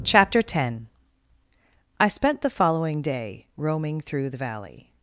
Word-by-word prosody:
Chapter 205 +2 +7
ten 120 - -2 1.1
I 210 - +7
spent 280 +7 +1
the 280 - +1
following 160 - +1
day 125 -10 -6
roaming 155 0 -3
through 140 -2 -4
the 135 - -10
valley. 110 - -10
155 Hz, 130 wpm, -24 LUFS, 130-170 Hz, 1.1 s, Chapter